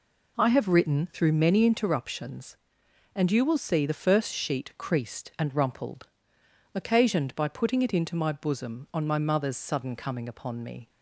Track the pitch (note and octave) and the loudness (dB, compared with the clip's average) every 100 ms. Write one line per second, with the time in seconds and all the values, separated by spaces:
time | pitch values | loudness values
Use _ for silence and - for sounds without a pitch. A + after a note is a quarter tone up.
0 | _ _ _ - A#3 C4 G3+ F3 D#3+ C#3+ | _ _ _ 0 4 4 6 4 4 0
1 | F3 - D#3+ D#3 D#3+ G3+ A3+ A3 G3+ C#3 | -2 0 2 4 4 4 4 2 0 -2
2 | - - B2 B2+ - - _ _ _ _ | -4 -12 -10 -12 -14 -20 _ _ _ _
3 | _ G3+ F3+ A3 C4 D#4+ - D#3+ C#3+ D#3 | _ -2 2 4 2 0 0 0 0 0
4 | - G#3 - - - C3 - - - D#3+ | 2 2 2 -8 -4 -4 -4 -12 -2 -2
5 | A2+ - - - D3+ C3+ C3+ - A#2+ B2+ | -2 -12 -14 -4 -2 0 0 -2 -12 -12
6 | - _ _ _ _ _ _ G3 - A#3 | -20 _ _ _ _ _ _ -10 2 4
7 | B3 F3 C3+ - D3+ - A3+ B3+ B3+ F3+ | 4 2 -2 -2 -4 -2 -2 0 0 0
8 | E3 E3 D#3 C#3+ D3+ C3+ A#2+ A#2 C#3 E3 | 0 -2 -2 -2 -4 -4 -6 -10 -8 -4
9 | D3+ D3+ D3+ D3+ C#3 B2+ - C#3+ B2+ A#2 | -2 0 0 0 -2 -6 -4 -4 -4 -6
10 | - B2 A#2 - C3 A#2+ A#2 B2 A#2 _ | -6 -6 -8 -8 -8 -8 -8 -12 -16 _